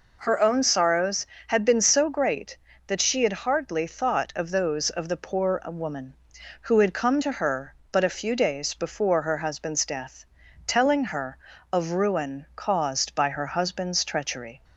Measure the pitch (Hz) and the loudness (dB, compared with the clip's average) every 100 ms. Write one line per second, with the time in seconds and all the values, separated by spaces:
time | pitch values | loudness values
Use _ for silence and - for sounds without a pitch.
0 | _ _ - 226 214 247 254 196 170 170 | _ _ 0 4 4 4 2 4 4 4
1 | 185 196 - - - 226 220 233 214 277 | 0 -4 -8 -16 -2 2 4 4 4 4
2 | 311 285 254 156 - - _ - - 196 | 2 0 0 -2 -6 -18 _ -20 -6 -2
3 | - 262 226 190 254 294 285 160 165 - | 0 2 0 0 0 0 0 -4 -4 -4
4 | 254 170 120 - 170 190 175 151 - - | 0 0 -2 -6 -2 0 0 -2 -4 -6
5 | 165 175 - 190 190 185 - 170 160 143 | -6 -6 -4 -2 0 -2 -6 -8 -6 -6
6 | 131 - _ - - - - 226 202 - | -12 -18 _ -20 -20 -18 2 4 4 2
7 | 240 285 285 262 156 131 135 - _ 190 | 2 2 0 -2 -2 -2 -6 -20 _ 2
8 | 185 - 208 240 196 139 147 - 165 - | 2 -2 -4 2 2 0 -8 -6 -8 0
9 | 202 165 151 156 156 147 160 151 - 147 | 2 2 2 -2 -2 -4 -6 -4 -4 -6
10 | 160 - - _ - - - 233 262 294 | -8 -18 -20 _ -20 -12 -2 2 4 2
11 | 233 151 131 131 - - _ 185 165 175 | 0 -4 -8 -12 -20 -20 _ -2 0 0
12 | 202 180 139 135 - - - 185 147 135 | 2 0 -4 -8 -12 -8 0 0 0 -2
13 | - - 147 147 143 170 180 190 180 175 | -4 0 -2 -2 -4 -2 -2 -4 -4 -4
14 | - 156 139 131 117 127 _ | -2 -4 -4 -10 -12 -16 _